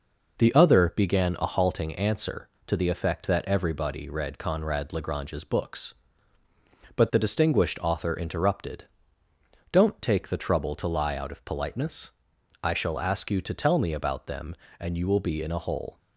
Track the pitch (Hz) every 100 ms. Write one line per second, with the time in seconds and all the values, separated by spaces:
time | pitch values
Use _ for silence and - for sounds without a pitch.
0 | _ _ _ - 113 147 165 110 107 -
1 | 95 95 90 90 - - 92 - 80 -
2 | 104 107 - - - _ - 92 87 87
3 | 90 90 - 87 - 98 87 76 73 71
4 | 73 73 73 71 87 80 78 73 71 80
5 | 73 73 71 - - 120 - - - _
6 | _ _ _ _ _ _ _ _ - -
7 | 113 113 104 - 160 123 85 - 85 82
8 | 87 80 85 85 98 95 - 71 - _
9 | _ _ _ _ _ _ _ 175 208 -
10 | - 98 - 87 - 85 73 73 87 82
11 | 76 69 69 71 - 71 73 117 156 -
12 | - _ _ _ _ _ 85 87 87 73
13 | 92 101 - 98 - 95 147 170 90 76
14 | 71 67 - 69 73 - - - 87 85
15 | 90 101 92 78 76 82 - 76 - -
16 | _